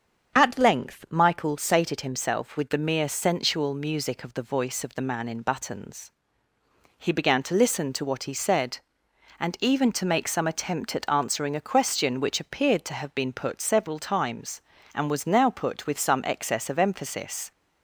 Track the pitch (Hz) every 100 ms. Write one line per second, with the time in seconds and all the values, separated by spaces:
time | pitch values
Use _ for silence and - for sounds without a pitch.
0 | _ _ _ 254 262 254 247 139 - -
1 | - 165 170 165 160 147 - 170 170 139
2 | 135 127 - 113 127 - 143 147 156 160
3 | 147 - 180 170 - 165 143 139 151 156
4 | 139 127 127 123 117 139 127 - 131 -
5 | 131 117 120 117 117 135 - 98 - -
6 | - _ _ _ _ _ _ _ _ _
7 | - 160 151 131 - 185 240 - 143 131
8 | 139 127 - 135 - 175 127 - _ _
9 | _ _ - - 175 - 247 269 254 -
10 | 185 165 - - 160 160 - 165 - -
11 | - 143 123 - 147 147 - 262 254 -
12 | 143 127 139 - - - 285 190 - 131
13 | 143 - 131 - 131 - - 220 214 156
14 | - 196 143 117 - - _ _ - -
15 | 147 147 - 143 262 - 135 - - 143
16 | - 135 - - - 113 - 139 196 190
17 | 139 - - - - _ _ _